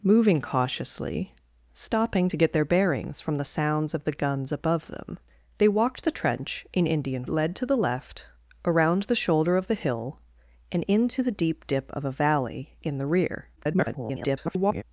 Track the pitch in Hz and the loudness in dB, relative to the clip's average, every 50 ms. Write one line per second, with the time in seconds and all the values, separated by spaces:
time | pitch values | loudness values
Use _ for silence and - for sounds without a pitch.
0 | - 190 214 233 226 214 175 147 123 - - 127 127 131 - - - - - - | 6 6 6 6 6 6 4 2 0 0 0 0 0 0 -2 -6 -8 -10 -8 -8
1 | - - - - 185 - _ _ _ _ _ _ _ _ _ - - - - 220 | -6 -6 -4 -6 -6 -8 _ _ _ _ _ _ _ _ _ -10 -4 -2 0 0
2 | 226 - - 185 180 180 - 151 165 160 - 156 151 151 170 180 196 185 143 110 | 0 2 2 2 2 2 4 2 2 4 4 2 2 4 2 2 4 2 0 0
3 | - - 143 - - - 151 143 143 - - - 151 151 151 151 156 151 - 151 | -4 -6 -10 -6 -4 -2 -2 -2 -2 -4 -4 -2 -2 0 0 0 -2 -2 -4 -4
4 | - 156 139 - 151 139 139 135 135 135 151 - - 160 170 165 - - - - | -4 -4 -4 -2 -2 -2 -2 -2 -2 -4 -6 -2 0 0 0 0 -4 -8 -14 -12
5 | - - - - _ _ _ _ _ _ _ _ 208 214 196 208 226 254 - - | -12 -12 -14 -14 _ _ _ _ _ _ _ _ 2 4 4 2 0 0 -2 -2
6 | - 320 - - - 139 120 - - - - - - - - 185 175 160 160 151 | -4 -4 -2 0 -2 -2 0 -2 -4 -8 -8 -10 -12 -4 0 2 2 2 2 0
7 | 135 143 131 123 127 139 156 156 156 165 185 - 254 240 277 254 185 123 123 131 | 0 -2 -4 -4 -4 -2 0 0 0 0 -2 -4 -2 0 2 2 2 0 0 -4
8 | - - - - - - - - _ _ - _ - 175 165 165 160 160 175 196 | -6 -12 -16 -16 -16 -18 -20 -20 _ _ -20 _ -2 2 2 4 4 4 2 2
9 | 202 - 240 - - - 165 156 160 175 180 185 185 - 226 - - 151 120 113 | 0 0 -2 0 2 2 2 4 4 4 2 0 2 0 -4 -2 0 -2 -2 -2
10 | 113 131 - - - _ _ _ _ - - - _ _ - 175 - - 196 214 | -6 -10 -10 -14 -20 _ _ _ _ -20 -20 -20 _ _ -4 -4 0 2 2 2
11 | 240 240 - - 247 254 202 - 170 160 160 - - - 139 135 135 - - - | 2 2 0 -2 -2 -2 0 0 0 -2 -2 -4 -4 -2 -2 -2 -2 -6 -10 -6
12 | 143 135 135 - 147 147 151 143 127 117 - 123 139 - - - - 156 143 135 | -6 -6 -2 0 2 2 2 2 0 -2 -6 -10 -12 -12 -18 -8 -6 -6 -4 -4
13 | 135 143 165 185 170 - - - - - _ _ - 151 156 185 - 117 135 143 | -2 0 2 2 2 0 -4 -8 -12 -16 _ _ -4 0 0 2 0 0 -4 -6
14 | 120 110 110 - - 131 135 131 - - - 185 190 202 - 92 - _ | -6 -6 -6 -4 -2 -2 -2 -2 -4 -6 -2 0 0 0 0 -2 -6 _